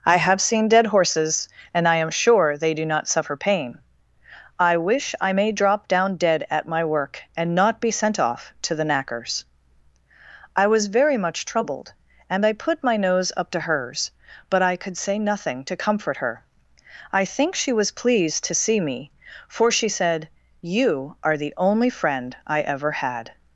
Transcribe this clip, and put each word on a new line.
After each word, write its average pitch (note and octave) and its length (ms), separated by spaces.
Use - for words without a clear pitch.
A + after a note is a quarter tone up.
I F3 140
have F3+ 240
seen A3 280
dead A3+ 180
horses, E3+ 600
and E3+ 120
I E3 100
am D#3+ 120
sure E3+ 480
they D#3+ 160
do D#3 140
not D#3 200
suffer D#3 300
pain; D#3 400
I F3 200
wish G3 440
I F#3+ 100
may G3+ 200
drop G3+ 360
down F#3+ 280
dead D#3+ 340
at D#3 180
my E3 180
work, D3+ 360
and E3+ 160
not G3+ 260
be A#3 120
sent G#3+ 260
off A#2+ 340
to - 100
the D#3 100
knackers." C3+ 600
I F#3+ 100
was G#3 320
very C#4+ 200
much F3 280
troubled, - 480
and F#3+ 120
I G#3+ 100
put D#4+ 300
my A#3+ 140
nose F#3 400
up F3 140
to F3 80
hers, D3 500
but F#3 140
I F3+ 120
could F3+ 220
say G3+ 220
nothing G3 460
to F#3 120
comfort G#3 400
her. A#2 260
I G3 100
think D4 300
she - 180
was G#3+ 200
pleased G3+ 540
to F3 100
see A3 240
me, D3 320
for A3+ 220
she A#3 200
said, E3 400
"You E3+ 640
are D#3 140
the D3 200
only A3 340
friend C3 440
I D3+ 140
ever C#3+ 300
had." A#2+ 420